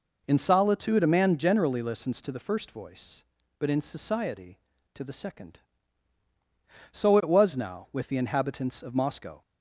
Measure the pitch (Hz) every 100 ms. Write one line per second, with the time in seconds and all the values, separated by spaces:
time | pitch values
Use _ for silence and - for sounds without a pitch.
0 | _ _ - 143 - 185 208 202 - 220
1 | 160 170 190 160 170 214 156 123 117 110
2 | 131 123 - 127 - 208 - 113 90 -
3 | - - _ _ _ _ 143 147 - 156
4 | - 220 196 98 90 92 _ _ _ -
5 | 135 - 196 - 85 - _ _ _ _
6 | _ _ _ _ _ _ _ - - -
7 | 208 202 165 180 208 135 101 90 - 135
8 | - 131 123 139 135 - 127 - 123 127
9 | 135 - 90 76 _ _